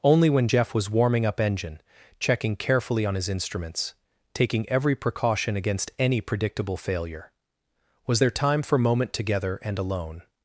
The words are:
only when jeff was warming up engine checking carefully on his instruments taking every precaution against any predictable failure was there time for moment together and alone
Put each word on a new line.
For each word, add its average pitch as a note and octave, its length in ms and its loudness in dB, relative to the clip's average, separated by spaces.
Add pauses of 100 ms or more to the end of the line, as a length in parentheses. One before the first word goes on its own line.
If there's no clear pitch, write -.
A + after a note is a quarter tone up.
only D#3+ 260 6
when C3 180 4
jeff A#2+ 280 2
was G#2 160 0
warming A#2 360 2
up G#2+ 140 -2
engine F#2 420 -2 (380)
checking A#2 360 0
carefully A#2+ 500 0
on G2 100 -2
his F2+ 120 -2
instruments F2 680 -6 (400)
taking A2+ 360 0
every C3+ 260 2
precaution A2 600 -2
against G2 440 -2
any B2+ 220 2
predictable G2+ 560 -4
failure E2+ 560 -6 (760)
was A#2+ 140 0
there B2+ 120 4
time D3 320 0
for C#3+ 160 2
moment A#2+ 360 2
together G2 480 -2
and G2+ 180 -4
alone E2+ 420 -4 (220)